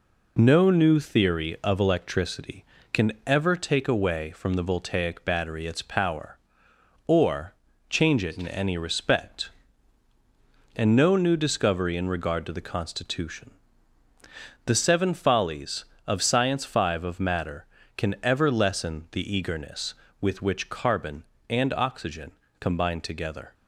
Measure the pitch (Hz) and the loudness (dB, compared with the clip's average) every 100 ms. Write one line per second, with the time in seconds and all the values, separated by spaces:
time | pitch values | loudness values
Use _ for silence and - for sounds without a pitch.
0 | _ _ _ - 117 156 190 175 160 156 | _ _ _ 4 6 8 6 6 6 4
1 | - 117 95 85 80 - 101 95 98 90 | 4 4 4 2 -4 -4 -2 2 2 2
2 | - - 87 - - - _ _ _ - | 0 -2 -2 -6 -14 -18 _ _ _ 0
3 | 110 - - 143 165 175 - 143 135 113 | 0 -2 0 2 2 -2 0 0 0 0
4 | 95 82 78 - 95 90 87 90 - 92 | 0 -2 -8 -6 -2 -2 0 -4 -2 -4
5 | 87 82 - 87 80 80 82 82 - - | -4 -6 -4 -2 -4 -6 -8 -8 -6 -4
6 | 95 78 - - _ _ _ _ _ _ | -2 -4 -12 -20 _ _ _ _ _ _
7 | - 165 110 73 82 _ _ _ _ - | 2 4 4 0 -8 _ _ _ _ 0
8 | 160 135 87 82 87 - 98 87 82 - | 2 2 0 -4 -8 -4 -2 -2 -4 -6
9 | - 127 - - - _ _ _ _ _ | 0 -2 -2 -14 -14 _ _ _ _ _
10 | _ _ _ _ _ _ _ - 110 117 | _ _ _ _ _ _ _ 0 4 6
11 | 165 190 175 165 151 - 110 90 90 85 | 6 4 2 2 0 0 0 0 -2 -2
12 | 92 90 85 85 82 87 - 90 80 - | -2 -2 -2 -4 -4 -10 -6 -8 -6 -10
13 | - - 82 - - _ _ _ _ _ | -8 -8 -8 -10 -18 _ _ _ _ _
14 | _ _ - - - _ - 113 - 170 | _ _ -20 -20 -20 _ -2 0 2 2
15 | 185 165 143 120 87 76 69 - - _ | 2 2 2 4 2 -4 -8 -12 -12 _
16 | - 98 - 123 123 139 - 117 90 82 | -4 -2 2 2 2 -2 -2 0 0 0
17 | 87 87 95 87 78 71 - _ _ - | -6 -2 0 0 -4 -12 -18 _ _ -4
18 | 104 98 123 131 151 117 98 101 85 78 | -2 0 -2 2 2 2 0 0 -6 -8
19 | 80 95 87 98 87 80 73 - - - | -8 -8 -4 -4 -4 -8 -8 -10 -10 -12
20 | _ _ 98 - 95 90 - - 123 101 | _ _ -4 -2 -2 -2 -6 -4 -2 -2
21 | 78 73 - _ - 120 135 87 127 - | -4 -12 -16 _ -6 -2 -2 -2 -4 -4
22 | 85 80 71 _ _ _ 98 87 87 85 | -12 -10 -16 _ _ _ -4 0 -2 -2
23 | - 80 80 76 - _ | -8 -8 -8 -10 -16 _